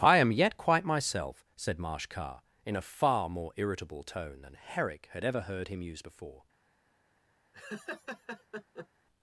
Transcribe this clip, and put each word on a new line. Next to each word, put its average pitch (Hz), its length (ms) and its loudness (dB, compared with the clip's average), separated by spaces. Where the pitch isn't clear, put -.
"I 170 140 10
am 123 140 8
yet 147 260 4
quite 165 260 4
myself," 104 600 -2
said 95 200 -2
Marsh 80 300 -6
Carr 69 340 -10
in 104 120 -2
a 95 40 -2
far 117 480 2
more 85 280 -6
irritable 87 460 -4
tone 71 400 -8
than 69 100 -18
Herrick - 580 -6
had 90 140 -8
ever 127 160 0
heard 92 260 -6
him 92 140 -8
use 85 220 -10
before. 67 420 -18